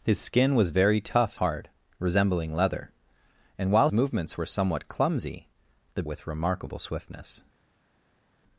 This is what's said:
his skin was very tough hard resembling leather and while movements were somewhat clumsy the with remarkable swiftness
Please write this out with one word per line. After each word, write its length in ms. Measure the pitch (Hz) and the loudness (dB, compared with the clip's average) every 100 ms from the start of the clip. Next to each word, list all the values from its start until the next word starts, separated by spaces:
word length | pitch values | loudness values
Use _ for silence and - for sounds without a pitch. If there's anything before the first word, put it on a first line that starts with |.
his 160 | - 104 | 2 2
skin 360 | - 123 135 | 4 2 4
was 160 | 131 90 | 2 2
very 280 | 85 101 107 | 4 2 2
tough 380 | - 123 113 | 0 0 0
hard 360 | - 90 78 78 _ _ _ | -2 -2 -2 -10 _ _ _
resembling 540 | 92 95 98 90 80 | 0 2 2 0 -2
leather 380 | 78 92 - - _ _ _ _ _ _ - | 0 0 0 -10 _ _ _ _ _ _ -4
and 120 | 95 | 2
while 200 | 104 147 | 4 4
movements 460 | 107 135 113 80 - | 2 0 -2 -4 -6
were 80 | |
somewhat 440 | 82 - 95 78 - | -4 -2 0 -2 -6
clumsy 580 | - 147 151 76 - - _ _ _ _ | -2 0 0 -4 -8 -16 _ _ _ _
the 80 | - | -6
with 220 | 76 73 - | -6 -8 -6
remarkable 520 | 78 85 90 73 73 | -2 -2 -2 -6 -8
swiftness 640 | - 78 - 71 - - _ _ _ _ _ _ _ _ _ _ _ | -6 -8 -8 -16 -14 -18 _ _ _ _ _ _ _ _ _ _ _